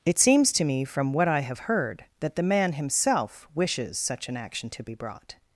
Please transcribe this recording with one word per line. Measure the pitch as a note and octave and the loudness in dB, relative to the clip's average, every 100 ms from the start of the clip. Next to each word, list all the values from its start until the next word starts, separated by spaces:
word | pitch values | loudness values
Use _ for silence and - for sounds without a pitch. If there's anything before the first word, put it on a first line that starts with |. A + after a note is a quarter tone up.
It | - F3 | 2 4
seems | B3 C#4 C4+ | 6 6 6
to | - | 2
me | D#3 C3 | 0 0
from | C3+ - C3+ | -2 -2 0
what | C#3 F3 | 2 2
I | D3+ | 2
have | B2+ B2 - | -2 -8 -2
heard | A3 A#2+ - - _ | -2 -2 -6 -18 _
that | D3+ | -4
the | - | -2
man | F3+ G3+ F#3 | 0 2 2
himself | D3 C#3+ - C4+ A3 G#2+ - - | -2 -2 0 2 0 -2 -8 -10
wishes | D3+ F3+ - A#2 - | -2 -2 -2 -4 -4
such | - B2+ - | -4 -6 -6
an | B2 | -8
action | A2+ - A#2 | -8 -10 -10
to | - | -10
be | A2+ | -12
brought." | A2+ A#2 G2+ - - _ | -10 -10 -12 -18 -20 _